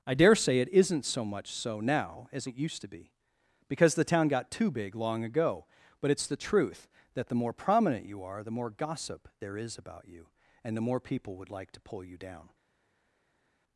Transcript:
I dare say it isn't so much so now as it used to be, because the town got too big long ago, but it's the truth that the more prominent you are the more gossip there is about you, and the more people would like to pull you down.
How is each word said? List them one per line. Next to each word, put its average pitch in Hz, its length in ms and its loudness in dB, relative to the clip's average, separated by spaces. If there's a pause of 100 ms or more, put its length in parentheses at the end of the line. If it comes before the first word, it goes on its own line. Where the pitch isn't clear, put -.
I 131 100 -2
dare 170 180 10
say 135 260 4
it 127 100 0
isn't 185 360 4
so - 180 -4
much 101 280 -8
so 110 280 -8
now 117 520 -2
as 135 160 -8
it 120 80 -12
used 131 260 -6
to 107 60 -14
be, 85 240 -18 (560)
because 151 260 6
the 165 120 2
town 160 240 4
got 127 200 0
too 220 220 0
big 104 240 -6
long 113 280 -2
ago, 117 420 -2 (360)
but 143 80 0
it's 143 160 0
the 143 120 -6
truth 139 500 0 (260)
that 127 140 -6
the 120 80 -4
more 117 180 0
prominent 185 520 2
you 98 180 -12
are 98 200 -10
the 110 80 -10
more 117 200 -6
gossip 151 580 -8 (100)
there 101 180 -8
is 113 200 -10
about 87 300 -18
you, 85 220 -20 (340)
and 110 120 -6
the 113 60 -4
more 123 180 0
people 117 380 -8
would 92 140 -16
like 95 220 -12
to - 60 -20
pull 98 240 -14
you 90 140 -18
down. 87 340 -16 (1300)